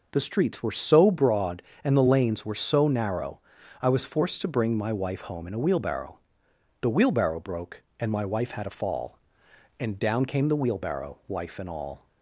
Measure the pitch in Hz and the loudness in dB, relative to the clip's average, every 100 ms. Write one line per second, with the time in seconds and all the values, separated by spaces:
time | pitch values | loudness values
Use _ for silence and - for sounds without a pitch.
0 | _ 139 - - 131 - 110 - - 156 | _ 0 0 2 0 0 0 2 6 8
1 | 202 170 135 107 92 87 _ - 143 139 | 8 6 2 2 -2 -6 _ -6 2 4
2 | 131 135 120 107 110 104 - 147 147 123 | 6 4 2 -2 -4 -4 2 2 2 2
3 | 107 90 69 - _ _ - - 131 131 | -2 -4 -6 -10 _ _ -20 -2 0 0
4 | - 156 175 - 190 127 113 110 104 107 | 0 -2 -2 -2 -2 0 0 0 -2 -4
5 | 92 98 - 87 85 107 156 180 98 67 | -4 -6 -8 -10 -8 -4 -2 0 -2 -6
6 | 67 - _ _ _ _ _ _ 123 127 | -8 -18 _ _ _ _ _ _ 0 2
7 | 262 131 87 80 90 85 87 - _ _ | 2 2 0 -2 -8 -8 -8 -16 _ _
8 | 113 107 101 107 123 - 98 - 101 69 | -4 -2 -2 -4 -4 -6 -10 -6 -4 -4
9 | 60 _ _ _ _ _ _ _ 117 98 | -8 _ _ _ _ _ _ _ -8 -2
10 | 107 117 131 139 147 151 123 95 90 71 | -2 0 -2 0 0 0 -2 -2 -6 -6
11 | 69 69 - 92 85 - 92 80 71 69 | -8 -14 -10 -8 -8 -10 -10 -8 -10 -12
12 | _ _ | _ _